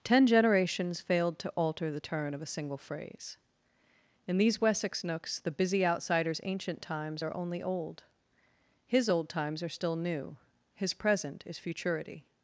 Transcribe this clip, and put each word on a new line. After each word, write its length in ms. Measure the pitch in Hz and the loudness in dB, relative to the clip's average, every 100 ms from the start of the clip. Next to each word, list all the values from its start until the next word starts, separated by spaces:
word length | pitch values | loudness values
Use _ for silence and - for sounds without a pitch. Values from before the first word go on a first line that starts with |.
Ten 220 | - 254 | 6 6
generations 720 | 262 226 226 196 185 - 175 170 | 8 8 8 6 4 0 -2 -4
failed 380 | - 175 175 165 | 0 2 2 -2
to 120 | 180 | -6
alter 400 | - 160 160 160 | 0 0 0 -4
the 80 | 147 | -4
turn 360 | - 156 147 | -4 -4 -4
of 80 | 143 | -6
a 80 | 156 | -8
single 280 | - 147 139 | -8 -6 -8
phrase. 600 | - 147 - - - - _ _ _ _ _ _ _ _ - | -8 -10 -10 -14 -16 -16 _ _ _ _ _ _ _ _ -2
In 100 | 185 | 2
these 240 | 220 220 | 2 4
Wessex 420 | 220 202 196 - | 2 2 -2 -4
nooks 360 | 175 165 - - | -4 -6 -6 -6
the 120 | 175 | -6
busy 340 | 147 185 190 180 | 0 0 4 2
outsider's 540 | 170 - 165 160 156 | 0 0 0 0 -2
ancient 380 | 190 190 - 160 | -4 -6 -6 -8
times 420 | - 156 151 156 | -6 -6 -4 -6
are 140 | 160 | -6
only 280 | - 175 175 | -4 -4 -4
old; 400 | 185 185 165 165 _ _ _ _ _ _ _ _ | -4 -4 -6 -12 _ _ _ _ _ _ _ _
his 240 | _ 254 220 | _ 2 4
old 200 | 170 156 | 2 2
times 340 | 165 147 156 | -2 -2 -4
are 60 | 170 | -6
still 260 | - 170 | -4 -2
new; 400 | 165 170 156 - 147 _ _ _ | 0 -2 -2 -6 -12 _ _ _
his 200 | _ 190 | _ -6
present 500 | - 214 202 143 156 | 0 2 2 0 -10
is 120 | - 165 | -12 -10
futurity. 680 | 170 165 180 160 - 156 _ _ | -8 -4 -2 -2 -6 -14 _ _